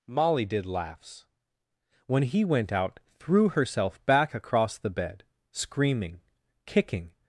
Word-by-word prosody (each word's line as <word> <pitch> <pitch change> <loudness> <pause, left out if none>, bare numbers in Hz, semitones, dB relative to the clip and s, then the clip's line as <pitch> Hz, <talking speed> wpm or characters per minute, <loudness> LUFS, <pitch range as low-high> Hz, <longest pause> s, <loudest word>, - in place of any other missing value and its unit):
Molly 150 0 +2
did 105 -1 -3
laughs 85 -3 -8 0.8
when 135 +2 +3
he 170 - +1
went 125 - +1
out. 95 -1 -2 0.2
Threw 205 +6 +4
herself 135 - -1
back 145 +3 +5
across 110 -2 0
the 110 - -4
bed, 90 - -6 0.3
screaming, 110 -12 -2 0.4
kicking. 100 - -1
120 Hz, 125 wpm, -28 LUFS, 95-150 Hz, 0.8 s, back